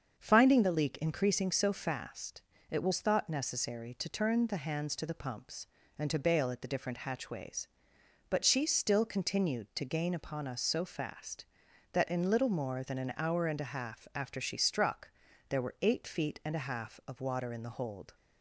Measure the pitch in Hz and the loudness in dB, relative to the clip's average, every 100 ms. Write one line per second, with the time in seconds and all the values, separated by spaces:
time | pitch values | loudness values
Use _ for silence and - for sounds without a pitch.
0 | _ _ - 220 262 262 190 165 147 - | _ _ 6 8 10 8 6 4 2 2
1 | 160 - 202 - 190 - 202 202 - 135 | -2 2 2 2 0 2 0 0 -4 -4
2 | 78 - - - _ _ _ 160 180 175 | -6 -10 -12 -14 _ _ _ -2 0 0
3 | 214 208 - 151 127 123 - 117 117 127 | 2 0 0 -4 -2 -4 -4 -6 -8 -8
4 | - - 214 233 233 190 143 147 147 - | -8 -2 0 2 2 0 -2 -2 -2 -4
5 | 156 165 139 110 - - - _ _ - | -6 -4 -6 -8 -10 -14 -16 _ _ -4
6 | 147 156 165 165 127 123 135 135 - 120 | -2 2 2 4 2 -2 -4 -4 -4 -6
7 | 135 127 - 110 - - - _ _ _ | -6 -8 -8 -10 -8 -10 -12 _ _ _
8 | _ _ _ 190 - 262 311 - - 202 | _ _ _ 2 4 4 2 0 4 4
9 | 226 202 - 196 185 120 104 - 131 160 | 4 -2 0 2 2 0 -4 -8 -4 -2
10 | 175 175 - 151 139 123 - 160 180 - | 0 -2 -4 -6 -6 -4 -2 -2 -4 -6
11 | 123 - - - - _ _ - _ - | -8 -8 -12 -14 -16 _ _ -20 _ 0
12 | - 175 180 233 262 175 131 131 131 131 | 2 2 2 4 4 2 0 -2 -2 -2
13 | 127 - 165 175 165 151 135 135 120 110 | -2 -2 0 0 0 -2 -4 -6 -6 -10
14 | - 143 135 131 - 120 - - 175 - | -10 -8 -6 -4 -6 0 0 2 0 0
15 | - _ _ - _ 135 123 - 202 247 | -14 _ _ -20 _ -2 -2 0 2 2
16 | - - 151 - 156 156 131 120 110 - | -4 -2 -2 -2 -4 -4 -4 -6 -8 -12
17 | - 127 131 127 123 117 117 117 120 98 | -14 -6 -2 -2 -4 -6 -8 -6 -6 -6
18 | - _ _ _ | -14 _ _ _